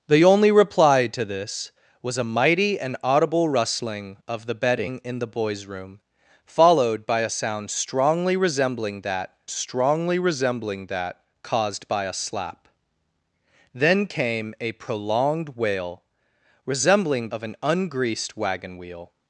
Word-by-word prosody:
The 150 +1 +7
only 200 +3 +8
reply 160 - +6
to 115 +2 -5
this 100 0 -7 0.3
was 125 +1 -5
a 125 - 0
mighty 165 - +2
and 130 -1 -6
audible 160 +5 +3
rustling 110 -6 -2
of 115 -1 -8
the 120 - -4
bedding 125 +2 -1
in 125 0 -7
the 120 - -4
boys' 105 -3 -5
room, 95 0 -14 0.4
followed 125 -10 +4
by 115 -1 0
a 110 - -1
sound 105 -1 -4
strongly 165 +8 +1
resembling 130 - -1
that 95 0 -5 0.2
strongly 155 +8 0
resembling 125 - -2
that 90 -1 -6 0.2
caused 105 -2 -3
by 100 - -2
a 95 - -6
slap; - - -6 1.1
then 180 +10 +4
came 115 - -3
a 115 -1 -4
prolonged 130 +10 -2
wail, 95 -6 -3 0.6
resembling 140 - +2
of 115 -1 -8
an 110 -2 -9
ungreased 140 -13 -2
wagon 95 -3 -5
wheel. 90 0 -15
120 Hz, 135 wpm, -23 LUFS, 105-150 Hz, 1.1 s, only